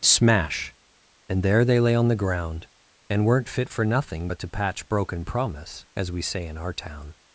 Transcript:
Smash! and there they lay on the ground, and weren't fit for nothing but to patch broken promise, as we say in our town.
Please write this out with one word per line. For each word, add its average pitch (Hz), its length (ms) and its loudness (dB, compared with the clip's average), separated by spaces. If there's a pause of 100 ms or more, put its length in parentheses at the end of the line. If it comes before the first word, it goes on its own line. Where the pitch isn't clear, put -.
Smash! - 720 2 (560)
and 95 120 2
there 104 200 4
they 120 160 4
lay 120 160 4
on 120 140 4
the 117 60 4
ground, 87 520 -4 (420)
and 104 160 2
weren't 120 220 4
fit - 220 -4
for 113 160 -2
nothing 107 440 -2
but 90 140 -4
to - 80 -6
patch - 400 -4
broken 92 380 -2
promise, 95 680 -6
as 90 160 -4
we 87 100 -4
say 87 240 -6
in 80 100 -10
our 87 160 -6
town. 76 440 -12 (200)